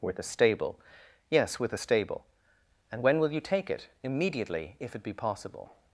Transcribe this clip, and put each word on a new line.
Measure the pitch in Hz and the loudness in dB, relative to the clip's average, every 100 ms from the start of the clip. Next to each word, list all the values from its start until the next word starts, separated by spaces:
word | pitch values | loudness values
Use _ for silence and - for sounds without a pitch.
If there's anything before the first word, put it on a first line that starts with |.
"With | 90 92 | -4 -4
a | |
stable?" | 90 - 117 104 73 - - - - _ _ | -8 4 4 4 -4 -6 -20 -20 -20 _ _
"Yes, | 156 110 - | 2 4 0
with | 117 | -2
a | |
stable." | 104 - 113 95 - _ _ _ _ _ _ _ | -2 2 2 2 -6 _ _ _ _ _ _ _
"And | 113 | 2
when | 127 156 | 4 4
will | 156 | 2
you | 151 | 0
take | - 196 185 | -2 -2 -2
it?" | - - _ | -6 -6 _
"Immediately | 131 135 185 135 101 85 78 - | -4 0 0 0 -2 -4 -6 -10
if | 123 | -10
it | 113 | -8
be | 107 | -8
possible." | 98 113 98 95 - - - _ | -4 -4 -4 -8 -12 -16 -20 _